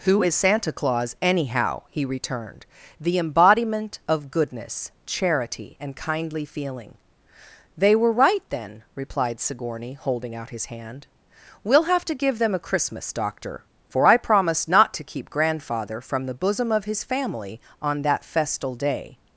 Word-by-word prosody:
"Who 195 Hz, +2 st, +5 dB
is 175 Hz, -, +2 dB
Santa 195 Hz, -1 st, +3 dB
Claus, 120 Hz, -5 st, -2 dB
anyhow?" 155 Hz, -10 st, +1 dB
he 145 Hz, -3 st, -2 dB
returned. 130 Hz, -4 st, -6 dB, 0.3 s
"The 175 Hz, +3 st, 0 dB
embodiment 210 Hz, +7 st, +4 dB
of 150 Hz, -4 st, -1 dB
goodness, 145 Hz, -6 st, -3 dB, 0.2 s
charity 150 Hz, -10 st, -2 dB
and 140 Hz, -1 st, -9 dB
kindly 155 Hz, 0 st, -4 dB
feeling." 135 Hz, -7 st, -9 dB, 0.8 s
"They 200 Hz, +3 st, +6 dB
were 230 Hz, +1 st, +4 dB
right, 280 Hz, -, +5 dB
then," 110 Hz, 0 st, -9 dB
replied 125 Hz, -4 st, -3 dB
Sigourney, 120 Hz, -2 st, -5 dB
holding 125 Hz, -3 st, -5 dB
out 115 Hz, +3 st, -10 dB
his 115 Hz, -, -5 dB
hand. 115 Hz, +4 st, -13 dB, 0.6 s
"We'll 280 Hz, +9 st, +6 dB
have 355 Hz, +1 st, +1 dB
to 315 Hz, -, -2 dB
give 270 Hz, -3 st, 0 dB
them 225 Hz, -4 st, +1 dB
a 180 Hz, -, -4 dB
Christmas, -, -, -2 dB
doctor, -, -, -6 dB, 0.2 s
for -, -, +4 dB
I -, -, +10 dB
promised 190 Hz, -9 st, +2 dB
not 195 Hz, +6 st, +7 dB
to 155 Hz, -2 st, -8 dB
keep -, -, -9 dB
grandfather 145 Hz, -8 st, -2 dB
from 130 Hz, +1 st, -4 dB
the 130 Hz, 0 st, -7 dB
bosom 210 Hz, +5 st, 0 dB
of 215 Hz, -2 st, +1 dB
his 215 Hz, 0 st, -3 dB
family 120 Hz, -, -4 dB, 0.2 s
on 145 Hz, -1 st, -1 dB
that 145 Hz, -1 st, +1 dB
festal 150 Hz, -5 st, -2 dB
day. 140 Hz, +3 st, -4 dB
150 Hz, 155 wpm, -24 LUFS, 125-205 Hz, 0.8 s, I